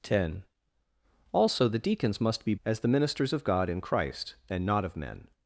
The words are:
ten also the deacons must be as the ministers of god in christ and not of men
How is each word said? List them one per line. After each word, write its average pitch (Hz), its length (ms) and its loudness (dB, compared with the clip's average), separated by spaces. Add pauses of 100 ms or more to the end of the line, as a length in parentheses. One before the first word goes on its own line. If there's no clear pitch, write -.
ten 90 440 0 (840)
also 190 360 4
the 113 120 0
deacons 127 400 0
must 110 240 -2
be 107 200 0
as 110 160 -2
the 120 80 0
ministers 139 440 2
of 151 120 -4
god 92 240 2
in 87 140 -4
christ - 540 -4 (120)
and 90 160 -2
not 104 200 2
of 90 120 -8
men 58 320 -10 (180)